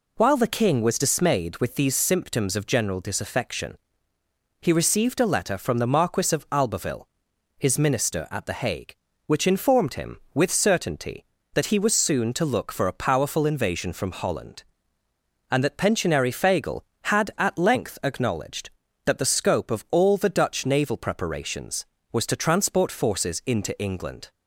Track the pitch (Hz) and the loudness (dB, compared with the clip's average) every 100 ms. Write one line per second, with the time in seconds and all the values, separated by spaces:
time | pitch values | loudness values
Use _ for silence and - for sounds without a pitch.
0 | _ - 233 285 233 - 220 131 113 - | _ 2 4 4 2 2 4 4 2 2
1 | 135 - 175 113 85 - 123 - 139 - | 0 2 2 2 -2 -4 -4 2 0 2
2 | - 185 - 123 98 104 101 127 107 92 | 0 0 0 -2 0 -2 0 0 0 -4
3 | 101 - 101 123 - - 64 - _ _ | -4 -6 -2 -4 -4 -8 -10 -12 _ _
4 | _ _ _ _ _ _ - 165 160 208 | _ _ _ _ _ _ 2 2 2 2
5 | 240 - 233 113 - 98 - 120 120 143 | 0 0 0 0 -2 -6 -2 0 2 2
6 | 170 - 180 156 - 143 127 101 - 62 | 2 0 0 -2 -2 0 0 -2 -6 -8
7 | - _ _ _ _ _ 139 139 151 123 | -12 _ _ _ _ _ 0 2 2 2
8 | - 85 73 101 - - 117 76 60 - | -2 -4 -6 -8 -8 -4 -4 -4 -10 -20
9 | _ _ - 151 185 190 - 254 160 - | _ _ -2 0 2 2 4 4 2 -4
10 | 120 117 - 135 185 - 214 175 - 76 | -10 -14 -6 0 2 2 2 2 0 -6
11 | - - _ _ _ - - 208 214 - | -8 -12 _ _ _ -2 0 2 2 2
12 | - 139 113 123 160 107 - - 95 - | 2 0 0 -2 -2 -2 -4 -2 -2 0
13 | - 131 139 165 151 147 104 85 90 82 | 0 2 2 0 0 0 -2 -2 -6 -6
14 | 95 - 98 73 57 - _ _ _ _ | -6 -4 -6 -6 -10 -20 _ _ _ _
15 | _ _ _ _ _ 131 143 - 196 226 | _ _ _ _ _ 0 0 0 2 2
16 | 185 147 127 - 190 185 87 60 _ _ | 2 2 2 2 2 2 0 -8 _ _
17 | - 208 214 - 190 - 185 247 - - | 0 0 0 -2 -2 2 2 2 -2 -6
18 | 139 - 120 82 - - - _ _ _ | -6 -2 -2 -2 -8 -12 -14 _ _ _
19 | - - 135 - 202 139 - 110 - 170 | -2 0 0 2 2 2 0 -6 0 4
20 | 190 202 208 175 156 - 131 139 147 110 | 4 4 2 2 0 0 0 0 0 -2
21 | - 87 87 73 - 73 62 - - _ | -4 -4 -4 -4 -6 -8 -8 -10 -10 _
22 | _ 117 - - - 175 - 190 185 - | _ -4 -2 -2 0 0 2 0 0 0
23 | 123 95 90 82 - 113 95 - 101 92 | -2 0 -4 -4 -2 -2 -2 -4 -4 -4
24 | 80 62 - _ | -8 -10 -18 _